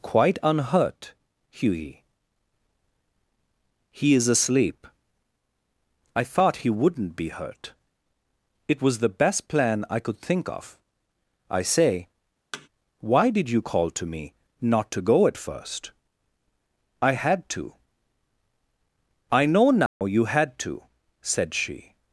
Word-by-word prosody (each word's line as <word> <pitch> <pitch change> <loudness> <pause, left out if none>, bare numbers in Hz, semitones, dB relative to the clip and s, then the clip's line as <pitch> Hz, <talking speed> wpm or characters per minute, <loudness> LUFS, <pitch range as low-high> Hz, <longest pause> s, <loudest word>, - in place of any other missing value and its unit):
"Quite 185 - +3
unhurt, 155 +2 0 0.4
Hughie. 80 -5 -4 1.9
He 145 0 +3
is 120 -2 +3
asleep." 125 +2 +2 1.3
"I 115 - +1
thought 180 +7 +1
he - - +2
wouldn't 110 - -1
be 85 -2 -6
hurt. - - -12 0.9
It 150 -3 0
was 130 -3 +1
the 115 -5 0
best 195 - +1
plan 115 -9 0
I 110 - -2
could 115 -2 -7
think 175 -2 -3
of. - - -12 0.7
I 90 - -1
say, 90 - +2 0.9
why 125 - +3
did 200 - -1
you 115 -2 +1
call 85 -3 -1
to 90 - -6
me 80 -3 -10 0.3
not 110 -2 0
to 95 - -4
go - - +5
at - - -4
first? - - -10 1.1
I 135 - +4
had 165 +7 -1
to." - - -8 1.6
"I 145 - +5
know 205 - +5
now 205 - +1
you 110 +4 +2
had 145 +3 0
to," - - -7 0.4
said - - -2
she. - - -5
125 Hz, 120 wpm, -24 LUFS, 105-155 Hz, 1.9 s, go